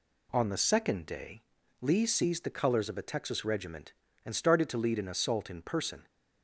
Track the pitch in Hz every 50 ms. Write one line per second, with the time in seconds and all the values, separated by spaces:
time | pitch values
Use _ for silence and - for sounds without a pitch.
0 | _ _ _ _ _ _ - 123 117 101 98 92 - - 214 226 220 - 113 90
1 | 78 - 82 67 69 73 95 113 _ _ _ _ _ _ _ _ 123 131 170 214
2 | 226 226 - - 190 170 170 - - 147 - - - 135 120 110 104 - 95 98
3 | - - - 147 - - 120 - - 110 107 101 104 87 82 78 76 - _ _
4 | _ _ _ _ _ 113 110 - - 165 165 165 160 - - 117 113 117 113 104
5 | 98 92 90 - - - 120 107 98 - 90 85 - - - 165 - - - 73
6 | - _ _ _ _ _ _ _